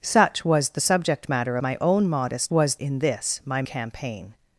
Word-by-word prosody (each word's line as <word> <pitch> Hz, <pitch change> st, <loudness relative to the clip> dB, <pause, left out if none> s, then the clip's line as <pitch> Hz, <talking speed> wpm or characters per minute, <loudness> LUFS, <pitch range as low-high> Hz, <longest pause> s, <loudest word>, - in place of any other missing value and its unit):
Such 215 Hz, -4 st, +4 dB
was 155 Hz, -5 st, +3 dB
the 150 Hz, -, -5 dB
subject 165 Hz, -4 st, +1 dB
matter 125 Hz, -2 st, -1 dB
my 130 Hz, 0 st, -3 dB
own 190 Hz, +4 st, +3 dB
modest 125 Hz, -3 st, -2 dB
was 150 Hz, -5 st, +3 dB
in 140 Hz, 0 st, -5 dB
this, 155 Hz, -, -1 dB
my 135 Hz, -1 st, -3 dB
campaign. 115 Hz, -5 st, -9 dB
135 Hz, 170 wpm, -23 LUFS, 125-160 Hz, -, Such